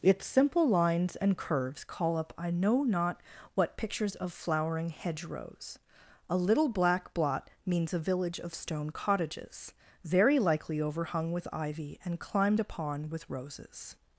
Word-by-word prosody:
Its 190 +1 +5
simple 290 +5 +5
lines 170 -3 +3
and 195 -1 +2
curves 135 -3 -2
call 165 -1 -1
up 160 0 -4
I 170 +1 -4
know 200 +10 +3
not 175 -8 +1 0.3
what - - +1
pictures 210 -2 -2
of 180 -1 -6
flowering 160 +1 -1
hedgerows; 165 +1 -7 0.5
a 180 - +2
little 220 +12 +4
black 180 -4 +2
blot 145 -5 0 0.2
means 175 -3 0
a 175 - +1
village 180 +1 -1
of 170 -1 -7
stone 150 -2 -4
cottages, 170 -1 -2 0.3
very 195 - +6
likely 155 -5 +1
overhung 165 +2 -2
with 175 0 -3
ivy 150 -1 -5
and 175 -2 -4
climbed 205 +2 +2
upon 155 -6 -4
with 160 0 -8
roses." 135 +2 -10
170 Hz, 150 wpm, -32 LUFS, 160-190 Hz, 0.5 s, very